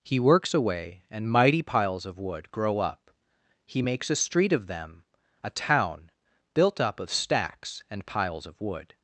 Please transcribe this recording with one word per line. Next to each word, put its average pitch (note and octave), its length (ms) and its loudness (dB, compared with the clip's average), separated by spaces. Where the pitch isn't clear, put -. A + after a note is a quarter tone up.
He C3 160 0
works D3 340 6
away, F2+ 560 -2
and A2 220 -4
mighty C3+ 300 6
piles G2 440 -2
of F#2 120 -12
wood F#2 320 -8
grow G#2+ 300 -2
up; - 320 -4
he C3 180 -2
makes B2 280 -4
a D3+ 60 0
street F#3+ 360 2
of A2+ 140 0
them, E2 380 -12
a G#2 60 -4
town, E2+ 600 -2
built F#3 260 2
up A2 200 -2
of F#2 120 -8
stacks - 800 -4
and G2+ 160 -8
piles F2 400 -4
of D#2+ 140 -18
wood. F2+ 340 -8